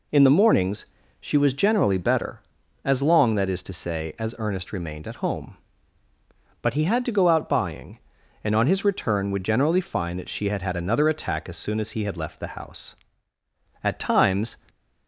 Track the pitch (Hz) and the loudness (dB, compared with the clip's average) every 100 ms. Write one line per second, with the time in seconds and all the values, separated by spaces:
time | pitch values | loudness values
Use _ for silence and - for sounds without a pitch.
0 | _ 147 135 160 220 120 92 104 - _ | _ 4 6 6 6 4 2 -4 -10 _
1 | _ _ - 143 143 127 202 220 113 95 | _ _ -2 2 2 2 0 2 2 2
2 | 113 127 - 113 _ _ _ _ 135 127 | 2 0 -2 -10 _ _ _ _ -2 0
3 | 143 165 120 107 95 92 - 90 87 80 | 4 4 4 2 0 -2 -6 -6 -4 -4
4 | 80 - 113 113 107 95 - 95 82 76 | -4 -4 -6 -4 -4 -4 -4 -6 -6 -6
5 | 104 120 180 87 - - _ _ _ _ | -10 -6 -4 -4 -8 -18 _ _ _ _
6 | _ _ _ _ _ _ 120 123 160 240 | _ _ _ _ _ _ -2 0 0 0
7 | 247 202 180 160 - 139 92 71 71 113 | 0 2 4 2 2 -2 -2 -6 -12 -16
8 | _ _ _ _ 107 107 123 190 202 196 | _ _ _ _ 0 2 2 2 0 0
9 | - 101 98 98 92 110 147 180 - 101 | 0 0 0 -2 0 0 2 0 0 -4
10 | 85 90 - - 101 101 92 87 87 120 | -2 -4 -6 -4 -2 -2 -2 -2 -2 0
11 | 151 151 - 78 - 85 - 107 107 110 | 0 0 -4 -4 -4 -6 -4 -4 -2 -4
12 | 104 82 80 - 87 - - - - - | -4 -4 -6 -6 -10 -8 -12 -12 -14 -16
13 | _ _ _ _ _ _ _ _ 104 - | _ _ _ _ _ _ _ _ -2 -2
14 | - 233 110 95 113 - _ _ _ _ | 0 4 4 2 -2 -8 _ _ _ _